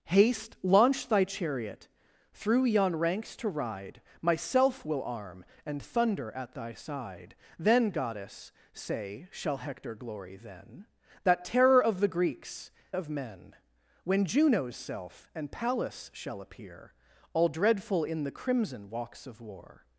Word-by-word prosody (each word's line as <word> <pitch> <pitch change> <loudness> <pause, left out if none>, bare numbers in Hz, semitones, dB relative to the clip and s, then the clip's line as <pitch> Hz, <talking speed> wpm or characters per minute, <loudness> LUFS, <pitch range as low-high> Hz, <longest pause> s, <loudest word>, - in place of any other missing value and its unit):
Haste, 220 +4 +4
launch 215 +9 +6
thy 205 -4 +5
chariot, 145 - -5 0.5
through 240 +5 +2
yon 200 -7 +3
ranks 170 +7 -1
to 230 -5 -2
ride; 110 - -6 0.2
Myself 255 +10 +2
will 150 -3 -2
arm, 100 -6 -8 0.2
and 145 -1 -6
thunder 220 - 0
at 130 -1 -9
thy 115 0 -8
side. 110 - -10 0.2
Then, 220 +4 +5
goddess! 115 - -6 0.2
say, 105 - -7
shall 145 -5 -3
Hector 130 -4 -8
glory 105 -5 -10
then? 120 - -16 0.4
(That 180 -2 +4
terror 255 +5 +7
of 215 -5 +1
the 205 - +4
Greeks, 180 - -3 0.2
of 185 -4 -4
men) 130 -11 -8 0.5
When 195 +2 +2
Juno's 225 - +3
self, 90 -1 -10
and 150 -3 -6
Pallas 245 +2 -3
shall - - -8
appear, - - -16 0.4
All 170 +1 +4
dreadful 195 0 +2
in 160 -2 -3
the 140 - -4
crimson 205 - -2
walks 120 +3 -8
of 120 -2 -14
war! 100 -6 -15
165 Hz, 140 wpm, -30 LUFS, -, 0.5 s, terror